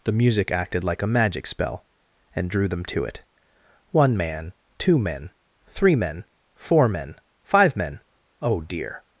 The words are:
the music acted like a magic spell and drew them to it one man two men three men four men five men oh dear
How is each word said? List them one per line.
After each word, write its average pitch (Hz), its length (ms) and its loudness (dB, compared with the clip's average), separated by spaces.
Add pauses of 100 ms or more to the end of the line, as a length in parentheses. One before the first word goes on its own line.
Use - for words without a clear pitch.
the - 80 0
music 110 400 2
acted 90 320 -2
like 87 180 -2
a 101 60 -2
magic 107 380 0
spell - 400 -6 (500)
and 90 140 -2
drew 98 180 0
them 90 180 -4
to - 180 -4
it - 180 -10 (720)
one 135 260 4
man 80 360 -6 (240)
two 175 200 4
men 80 320 -4 (380)
three 190 280 2
men 87 300 -4 (300)
four 151 320 2
men 80 280 -4 (280)
five 196 320 4
men 73 240 -4 (420)
oh 113 200 0
dear 80 420 -10 (160)